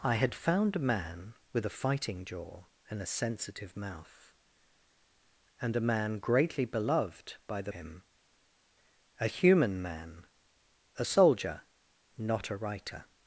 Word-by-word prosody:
I 120 -3 +3
had 125 +2 +2
found 200 +4 +2
a 145 -8 0
man 95 -1 -3 0.2
with 120 -3 0
a 105 - -5
fighting 135 -9 -2
jaw 90 -1 -11 0.3
and 105 - -6
a 95 -3 -4
sensitive 105 -4 -4
mouth; 100 -6 -12 1.3
and 120 -1 -2
a 120 -1 +1
man 110 -2 +1
greatly 130 +6 +2
beloved 115 -2 -1
by 100 -2 -5
the 100 +1 -7
him. 85 -2 -10 1.2
A 115 - +1
human 155 - +6
man; 85 0 -10 0.7
a - - -2
soldier, - - +5 0.5
not 110 -2 -2
a 105 - -3
writer. 105 -1 -7
105 Hz, 130 wpm, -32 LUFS, 95-120 Hz, 1.3 s, human